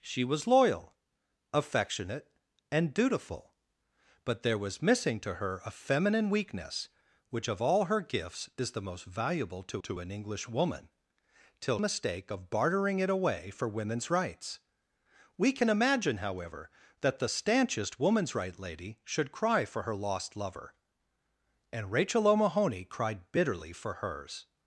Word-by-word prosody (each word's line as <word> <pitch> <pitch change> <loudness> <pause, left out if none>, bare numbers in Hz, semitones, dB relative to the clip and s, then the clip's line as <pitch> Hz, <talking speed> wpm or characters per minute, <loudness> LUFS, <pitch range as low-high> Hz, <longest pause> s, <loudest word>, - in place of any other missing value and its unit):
She 125 - -1
was 150 - -1
loyal, 260 +1 +6 0.6
affectionate, - - -1 0.4
and 160 +1 +3
dutiful. 230 - 0 0.7
But - - -2
there 115 -3 +2
was 100 -1 -6
missing 245 - +4
to 100 -2 -5
her 95 -1 -4
a - - -8
feminine 205 +9 +2
weakness, 190 - -2 0.4
which - - -3
of - - -3
all 195 +4 +5
her 215 +2 +2
gifts 165 - -5
is 125 -3 -2
the - - -5
most 90 -2 -9
valuable 95 - -3
to 90 - -7
to 90 - -7
an 90 +1 -9
English 105 +2 -7
woman, 150 +10 -1 0.7
till - - 0
mistake 200 - -2
of 95 -3 -8
bartering 195 +5 +2
it 190 0 +2
away 180 - +1
for 100 +5 -3
women's 110 +3 -4
rights. 180 +2 -1 0.8
We 270 - +5
can 245 -4 +3
imagine, 235 - +4
however, 90 -4 -7 0.3
that - - +2
the - - 0
stanchest 240 +3 +2
woman's 195 - +3
right 95 -7 -4
lady 95 +4 -10
should 150 +2 -2
cry 225 0 +3
for - - -6
her 115 - -2
lost 100 -3 -4
lover. 100 -3 -8 1.0
And 110 -4 -6
Rachel 210 - +4
O'Mahony 210 - +4
cried 105 -3 -5
bitterly 85 - +1
for 85 - -7
hers. - - -7
125 Hz, 150 wpm, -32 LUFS, -, 1.0 s, loyal